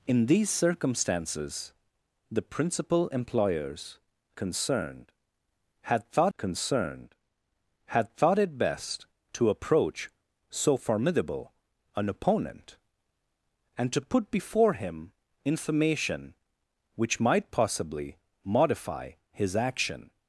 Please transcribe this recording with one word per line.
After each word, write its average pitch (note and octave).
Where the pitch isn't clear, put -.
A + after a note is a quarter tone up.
In A#2+
these G3
circumstances, F#2
the A2
principal E3+
employers F#2+
concerned E2+
had A2+
thought F#3
concerned E2
had A2+
thought F#3
it E3+
best -
to A#2
approach G#2
so -
formidable G#2
an G#2
opponent -
and B2+
to C#3+
put -
before G#3+
him F2
information D3+
which -
might D3
possibly D#2
modify G2+
his F#2+
action. A2